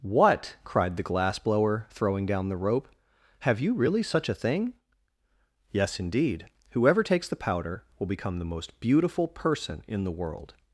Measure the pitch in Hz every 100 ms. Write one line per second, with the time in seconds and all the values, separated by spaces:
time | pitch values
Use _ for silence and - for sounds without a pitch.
0 | 98 113 202 123 - - - - 90 87
1 | 90 90 92 - 113 107 107 107 110 -
2 | 107 98 98 98 95 92 98 123 - _
3 | _ _ _ _ 135 110 170 233 127 208
4 | 214 165 - 101 117 170 240 - _ _
5 | _ _ _ _ _ _ _ 101 98 -
6 | 90 110 156 82 - _ _ 123 123 185
7 | 214 175 - - - 90 85 92 _ _
8 | 92 98 101 87 85 82 - _ 113 143
9 | 170 - 165 - 165 147 - 82 - 104
10 | 92 82 85 76 - - _